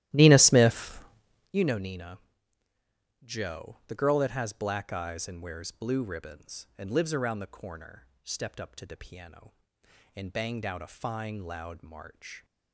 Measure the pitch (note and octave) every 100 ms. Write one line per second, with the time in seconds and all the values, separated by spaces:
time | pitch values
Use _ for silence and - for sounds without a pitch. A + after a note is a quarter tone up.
0 | _ - D#3 C#3+ - B2+ A#2 - - -
1 | - - _ _ _ F#3+ E3+ A2 F#2+ F#2
2 | F2 F2+ _ _ _ _ _ _ _ _
3 | _ _ A#2+ A#2 F#2+ D#2+ - - - A2+
4 | C#3+ D3 C3+ C3 A2+ - G2+ G2+ - F#2+
5 | E2+ E2 - F2 F2 D#2+ F2 - A2+ C3+
6 | A2 E2 D#2 D2+ - - - - G2 C3
7 | E3 D3+ B2 G#2+ F#2+ - G2 E2 D#2 F2
8 | _ _ - - A2+ - - - F#2 E2+
9 | - F2+ E2+ E2 G#2 _ _ _ _ -
10 | _ - F#2+ A2 A2+ A#2 G2+ F2+ D#2+ -
11 | B2 A2 A2 G#2+ E2+ E2+ E2+ D#2 D#2+ D#2
12 | D#2+ _ - - _ _ _